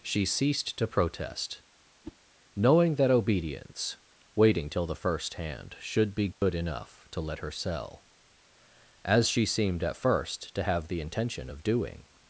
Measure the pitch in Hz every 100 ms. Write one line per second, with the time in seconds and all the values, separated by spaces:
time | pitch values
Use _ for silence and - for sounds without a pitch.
0 | - 104 95 - 139 139 - - 113 -
1 | 85 - - - - - _ _ _ _
2 | - _ _ _ _ 98 117 160 170 139
3 | 131 127 101 98 80 67 - - - -
4 | _ _ _ - 110 95 76 90 85 80
5 | 92 82 - - 80 62 50 - - 110
6 | 107 98 101 - 98 85 85 65 - -
7 | - - 78 78 78 - 95 76 52 -
8 | _ _ _ _ _ _ _ _ - _
9 | - 110 113 - 110 - 101 87 85 -
10 | 131 92 - - - - 90 85 80 87
11 | 78 - 113 - 65 76 104 117 76 -
12 | - _